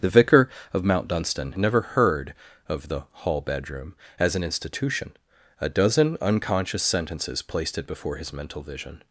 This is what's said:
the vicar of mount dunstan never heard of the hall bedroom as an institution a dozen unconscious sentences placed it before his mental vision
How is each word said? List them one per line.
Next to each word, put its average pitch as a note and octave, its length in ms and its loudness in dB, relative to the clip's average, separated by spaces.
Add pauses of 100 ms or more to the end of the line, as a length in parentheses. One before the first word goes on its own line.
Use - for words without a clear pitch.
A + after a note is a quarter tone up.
the F#2+ 80 0
vicar A#2+ 400 8 (240)
of F#2 100 -2
mount F#2+ 240 2
dunstan D2 500 -4
never G#2+ 240 2
heard E2 540 0 (340)
of D2 180 -6
the C#2 140 -6 (100)
hall D2 300 -2
bedroom C#2 540 -8 (240)
as F2 160 4
an F2 80 0
institution - 680 -4 (460)
a D2+ 100 -2
dozen D3+ 520 4
unconscious G2 640 0
sentences - 580 -2
placed - 380 -4
it - 80 -10
before C#2+ 300 -6
his - 140 -10
mental D2 300 -10
vision - 380 -12 (100)